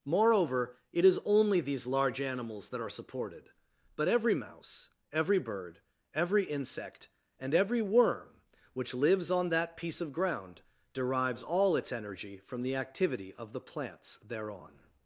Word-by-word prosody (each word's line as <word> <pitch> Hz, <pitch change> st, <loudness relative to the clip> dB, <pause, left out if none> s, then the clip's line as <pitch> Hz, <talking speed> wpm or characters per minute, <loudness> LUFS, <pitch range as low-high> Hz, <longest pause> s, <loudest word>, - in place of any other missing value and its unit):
Moreover 150 Hz, -, +3 dB
it 175 Hz, -, +3 dB
is 185 Hz, -1 st, +8 dB
only 205 Hz, -3 st, +5 dB
these 140 Hz, -5 st, -2 dB
large 135 Hz, 0 st, +1 dB
animals 125 Hz, -7 st, -4 dB
that -, -, -5 dB
are -, -, -5 dB
supported, -, -, -7 dB, 0.5 s
but 150 Hz, -, 0 dB
every 235 Hz, -1 st, +4 dB
mouse, -, -, -7 dB, 0.2 s
every 175 Hz, +5 st, +3 dB
bird, 90 Hz, -, -8 dB, 0.3 s
every 175 Hz, +6 st, +3 dB
insect, 145 Hz, -6 st, -3 dB, 0.3 s
and 130 Hz, +2 st, -5 dB
every 215 Hz, +7 st, +4 dB
worm 225 Hz, +3 st, +3 dB, 0.3 s
which 130 Hz, -1 st, 0 dB
lives 170 Hz, +8 st, +3 dB
on 180 Hz, -1 st, +2 dB
that 165 Hz, 0 st, 0 dB
piece 170 Hz, 0 st, -1 dB
of 155 Hz, -5 st, -5 dB
ground, 115 Hz, -, -3 dB, 0.3 s
derives 130 Hz, -1 st, -1 dB
all 185 Hz, +6 st, +3 dB
its -, -, 0 dB
energy 105 Hz, -4 st, -7 dB
from 120 Hz, +6 st, -8 dB
the 130 Hz, +1 st, -1 dB
activity 130 Hz, -, -2 dB
of 115 Hz, -2 st, -12 dB
the -, -, -6 dB
plants -, -, -4 dB
thereon. 105 Hz, -3 st, -9 dB
140 Hz, 150 wpm, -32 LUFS, 125-185 Hz, 0.5 s, is